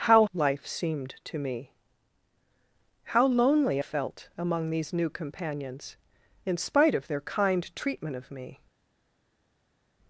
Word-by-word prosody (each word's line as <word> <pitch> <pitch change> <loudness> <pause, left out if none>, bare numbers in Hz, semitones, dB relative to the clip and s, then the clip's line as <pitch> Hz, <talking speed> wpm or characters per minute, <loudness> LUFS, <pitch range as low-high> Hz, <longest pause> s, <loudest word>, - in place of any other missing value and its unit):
how 225 -1 +10
life 145 -5 +1
seemed 150 -6 -4
to - - -7
me! 130 -3 -5 1.3
How 240 +3 +4
lonely 260 - +4
felt 140 -1 -4
among 170 -2 -2
these 160 0 -3
new 170 -2 +1
companions, 145 -4 -7 0.5
in 180 -2 0
spite 290 - +4
of - - -2
their 145 -3 -3
kind 185 +2 0
treatment 155 - -4
of 125 +2 -12
me! 130 -2 -12
160 Hz, 120 wpm, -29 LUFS, 140-190 Hz, 1.3 s, how